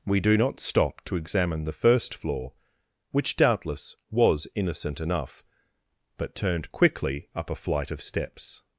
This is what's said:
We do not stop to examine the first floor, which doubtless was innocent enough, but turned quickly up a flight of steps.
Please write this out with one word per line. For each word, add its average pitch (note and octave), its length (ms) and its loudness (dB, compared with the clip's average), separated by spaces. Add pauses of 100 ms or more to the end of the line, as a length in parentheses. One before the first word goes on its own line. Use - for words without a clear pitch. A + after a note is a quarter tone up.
We G2 140 2
do G#2 160 4
not A2+ 240 0
stop - 460 0
to - 100 -4
examine E2 500 0
the D#2 60 -2
first - 440 2
floor, C2+ 380 -6 (580)
which C#3+ 240 0
doubtless G#2 600 0 (140)
was G#2 460 4
innocent E2+ 440 -2
enough, D#2+ 440 -4 (760)
but - 200 -8
turned F2 360 -2
quickly C#2+ 640 0
up - 140 -6
a D#2+ 60 -2
flight D2 340 -4
of D2 120 -8
steps. - 600 -8 (160)